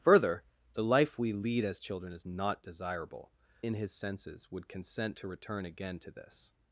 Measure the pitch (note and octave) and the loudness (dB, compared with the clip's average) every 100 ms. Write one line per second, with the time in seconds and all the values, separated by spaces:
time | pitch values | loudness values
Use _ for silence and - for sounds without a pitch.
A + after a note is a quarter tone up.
0 | E3 G3 G#2 F2 _ _ _ - A2 B2+ | 10 8 8 0 _ _ _ -2 6 6
1 | D3 - A#2 G#2 A2 A#2+ G#2 F#2 - F#2+ | 6 2 -2 0 0 2 0 -2 -6 -6
2 | F2+ F2 F#2 F2+ G2+ - - E2 F2+ F2 | -6 -8 -6 -2 0 -2 -8 -8 -4 -4
3 | D2+ B1+ - _ _ _ A#2 G#2+ G#2 - | -6 -12 -14 _ _ _ -4 -2 -4 -4
4 | G2+ G2 F2 D2+ - F#2 E2 F#2+ F2 - | -6 -6 -10 -14 -10 -10 -8 -12 -8 -4
5 | A2 - F#2+ F2+ - G#2 F2+ D#2+ F#2+ F2 | -4 -4 -10 -10 -8 -6 -6 -8 -8 -8
6 | - - - - - _ _ | -10 -16 -16 -16 -16 _ _